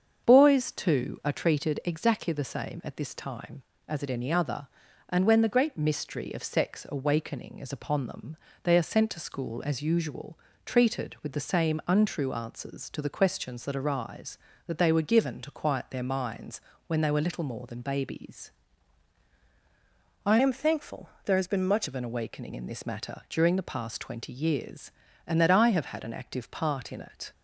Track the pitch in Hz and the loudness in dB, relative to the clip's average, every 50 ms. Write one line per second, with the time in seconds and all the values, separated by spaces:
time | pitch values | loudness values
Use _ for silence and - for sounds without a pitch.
0 | _ _ _ _ _ - 247 269 285 294 277 262 - - - - - 180 151 127 | _ _ _ _ _ 10 10 10 12 10 8 4 2 -2 -10 -2 2 2 2 4
1 | 123 - 110 - - 147 143 - - 170 156 143 - 156 151 - - 180 165 - | 2 -2 -6 -4 -4 -4 -4 2 2 2 2 4 2 -2 -2 -2 -2 -4 -6 0
2 | - 226 220 - - - 156 147 135 - - 139 120 - - 160 - 139 - - | 0 0 0 2 -2 -4 -2 -2 -4 -4 -4 -6 -6 -6 -8 -8 -8 -10 -6 -6
3 | 143 - - - - 139 123 - - - - 135 - _ _ _ _ - 160 139 | -8 -8 -8 -10 -8 -8 -8 -8 -10 -12 -14 -16 -16 _ _ _ _ -6 -4 -4
4 | 147 131 127 120 120 135 165 180 165 131 110 101 - _ _ _ _ _ _ _ | -2 -4 -4 -4 -2 0 0 0 0 0 -4 -8 -8 _ _ _ _ _ _ _
5 | _ - 180 180 190 208 220 226 220 220 - 247 285 320 _ - 151 151 151 - | _ -2 0 2 4 6 6 6 4 4 2 2 0 2 _ 0 0 0 0 0
6 | - - - 127 - - - - - - - 170 - - - - - - 147 139 | -6 -8 -6 -6 -6 -6 -8 -8 -8 -2 0 0 0 0 -6 -16 -10 -6 -6 -2
7 | 131 147 147 156 - - 147 120 - - - - - - 143 - - - 147 143 | 2 2 2 2 0 -2 -8 -8 -8 -12 -12 -12 -8 -10 -10 -10 -4 -2 -2 -2
8 | 131 - - - - 135 156 _ _ - - _ _ 175 170 175 160 - - 220 | -2 -4 -8 -10 -10 -12 -12 _ _ -20 -20 _ _ 4 4 4 4 4 2 2
9 | 220 214 - 170 - - - - 131 120 113 120 - 147 139 120 147 156 170 170 | 2 2 -2 -10 -10 -8 -6 -6 -6 -4 -6 -4 -2 -2 -4 -2 0 2 2 2
10 | 160 160 123 - - - - _ _ _ _ _ _ - - 240 247 226 - - | 0 -2 -6 -8 -10 -10 -14 _ _ _ _ _ _ 2 4 6 6 6 2 -2
11 | 117 - - - - 151 - 147 - - - 170 165 160 156 156 - - 185 208 | -8 -8 -10 -8 -8 -4 -4 -4 -2 0 0 2 2 2 0 -2 0 2 4 4
12 | 214 208 - - 139 131 127 117 117 117 - - - 120 120 139 - - - - | 4 2 2 -2 -2 -2 -2 -4 -6 -8 -10 -12 -12 -12 -12 -12 -14 -8 -8 -4
13 | 135 147 - - 202 185 - - - - 123 120 - 147 135 135 131 147 143 131 | -4 -4 2 2 2 2 2 -4 -8 -8 -8 -8 -6 -6 -4 -2 -2 -2 -2 -2
14 | 113 - - - - - - _ _ _ - _ _ - 160 - 180 165 160 160 | -4 -8 -10 -14 -14 -16 -16 _ _ _ -20 _ _ -8 0 2 4 4 4 4
15 | 156 - 226 226 160 139 113 135 123 - _ - - 151 139 127 - _ - 127 | 4 6 4 4 4 2 -6 -8 -12 -12 _ -2 0 0 0 0 -4 _ -6 -6
16 | 123 127 131 135 127 117 - - - - - - _ - _ _ _ _ 170 156 | -4 -2 -2 -2 -2 -4 -6 -8 -12 -12 -14 -14 _ -20 _ _ _ _ 0 2
17 | 160 147 147 151 156 170 - - 160 135 120 110 123 - 117 120 120 139 139 143 | 2 2 2 2 0 0 -2 -2 -4 -4 -4 -6 -8 -8 -10 -6 -4 -2 -2 -2
18 | 135 123 - - - - - - - - _ _ _ _ _ _ _ _ _ _ | -2 -4 -6 -10 -12 -14 -16 -18 -20 -20 _ _ _ _ _ _ _ _ _ _
19 | _ _ _ _ _ _ _ _ _ _ _ _ _ _ _ _ _ _ _ _ | _ _ _ _ _ _ _ _ _ _ _ _ _ _ _ _ _ _ _ _
20 | _ _ _ _ _ 202 214 233 269 277 247 - - 311 320 294 - - - - | _ _ _ _ _ 4 6 6 6 4 2 2 2 2 2 2 -2 -10 -12 -12
21 | 175 - _ _ _ - 190 185 180 - 202 190 185 185 196 220 - - 127 131 | -14 -18 _ _ _ 2 2 2 2 0 0 0 2 2 2 0 0 -4 -4 -4
22 | 123 117 117 120 113 - - - 123 131 120 120 123 123 117 - - - 107 95 | -4 -2 -4 -4 -4 -4 -8 -10 -8 -8 -8 -8 -6 -8 -8 -6 -6 -6 -6 -6
23 | - - - - - _ - 160 165 170 180 190 180 - - 127 117 117 - - | -6 -10 -10 -12 -12 _ 0 2 4 4 4 0 -2 -4 -6 -6 -6 -6 -8 -10
24 | - - 120 113 - - 123 127 147 165 156 123 - - - 143 - - _ _ | -8 -8 -8 -8 -8 -10 -8 -4 -2 0 0 0 -2 -8 -14 -16 -18 -20 _ _
25 | _ _ _ _ _ - 160 165 165 165 185 202 226 240 208 175 135 - - - | _ _ _ _ _ 0 2 4 6 6 6 6 6 4 4 0 -2 -4 -10 -8
26 | - 113 117 - - _ - 131 117 _ - - 165 156 143 131 - - 120 104 | -8 -8 -8 -10 -10 _ -8 -8 -8 _ -8 -4 -2 -2 -2 -4 -6 -10 -10 -12
27 | - - - _ - - _ _ | -12 -14 -14 _ -18 -18 _ _